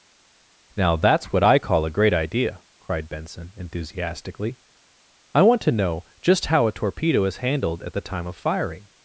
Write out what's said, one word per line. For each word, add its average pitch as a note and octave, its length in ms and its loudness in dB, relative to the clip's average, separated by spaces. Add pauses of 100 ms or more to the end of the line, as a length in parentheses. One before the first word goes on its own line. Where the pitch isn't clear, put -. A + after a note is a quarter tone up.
(760)
"Now, F2 180 2
that's G#2 380 0
what F#2 100 2
I A#2+ 160 6
call E2 240 0
a D#2+ 80 -2
great G#2 220 2
idea," E2+ 480 -2 (180)
cried D#2+ 300 -6
Benson, E2 480 -12
enthusiastically. F2+ 1000 -8 (800)
"I C#3+ 60 6
want A3+ 220 4
to D3+ 80 2
know F#2+ 340 0 (160)
just - 240 2
how C#3+ 220 4
a G#2+ 60 0
torpedo A2 520 0
is F#2+ 120 -2
handled A2 460 -2
at F#2 80 -8
the G2+ 100 -4
time F2+ 240 -6
of F2 120 -8
firing." G#2 500 -4 (180)